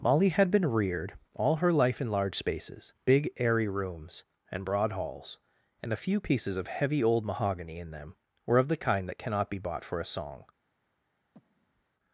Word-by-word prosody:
Molly 145 Hz, +11 st, +5 dB
had 195 Hz, +2 st, +4 dB
been 205 Hz, -1 st, +4 dB
reared 105 Hz, -, -1 dB, 0.2 s
all 155 Hz, +4 st, +2 dB
her 175 Hz, +2 st, +3 dB
life 125 Hz, -5 st, +3 dB
in 130 Hz, -, -2 dB
large 100 Hz, -2 st, -1 dB
spaces, -, -, -5 dB
big, 135 Hz, +3 st, +5 dB
airy 115 Hz, -3 st, +2 dB
rooms, 90 Hz, -4 st, -6 dB, 0.3 s
and 95 Hz, +1 st, -6 dB
broad 100 Hz, +3 st, 0 dB
halls, -, -, -7 dB, 0.5 s
and 115 Hz, -, -3 dB
a -, -, +1 dB
few 190 Hz, -, -1 dB
pieces 120 Hz, -, -1 dB
of 95 Hz, -, -3 dB
heavy 145 Hz, -1 st, 0 dB
old 115 Hz, 0 st, +4 dB
mahogany 95 Hz, -5 st, -3 dB
in 85 Hz, -2 st, -11 dB
them 75 Hz, -1 st, -13 dB, 0.3 s
were 120 Hz, +2 st, +5 dB
of 130 Hz, +1 st, +5 dB
the 165 Hz, -, 0 dB
kind 100 Hz, -9 st, 0 dB
that 90 Hz, -, -9 dB
cannot 100 Hz, -4 st, -2 dB
be 100 Hz, -, -5 dB
bought -, -, -6 dB
for -, -, -5 dB
a -, -, -5 dB
song. -, -, -7 dB
110 Hz, 185 wpm, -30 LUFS, 95-140 Hz, 0.5 s, Molly